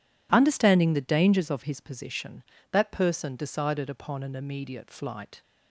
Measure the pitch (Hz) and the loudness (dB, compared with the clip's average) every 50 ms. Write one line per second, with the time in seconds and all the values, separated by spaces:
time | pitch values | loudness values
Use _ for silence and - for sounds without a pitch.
0 | _ _ _ _ _ _ - 226 269 302 - - - 202 190 180 170 165 156 143 | _ _ _ _ _ _ 4 6 6 4 2 4 6 6 6 6 4 4 2 0
1 | 135 - 151 151 175 202 202 190 160 - 156 131 - 143 139 - _ - 135 - | 0 0 2 4 4 4 4 2 0 -2 -6 -6 -4 -8 -8 -8 _ -14 -14 -12
2 | 147 139 - - - - - - - _ _ _ _ _ - 196 214 _ - - | -12 -10 -10 -10 -12 -12 -18 -20 -20 _ _ _ _ _ 0 0 0 _ -2 0
3 | 185 175 165 - - 143 127 123 151 135 - 147 147 147 151 147 139 123 135 _ | 0 0 0 -2 -6 -8 -6 -8 -8 -8 -6 -4 -2 -2 -2 -4 -6 -8 -10 _
4 | - - 143 135 139 135 135 131 139 139 139 139 139 135 131 117 - _ - - | -10 -10 -8 -8 -8 -8 -8 -10 -8 -8 -8 -8 -10 -10 -12 -14 -14 _ -14 -10
5 | 147 131 117 107 104 _ - - _ _ _ _ _ _ | -8 -8 -8 -10 -12 _ -18 -20 _ _ _ _ _ _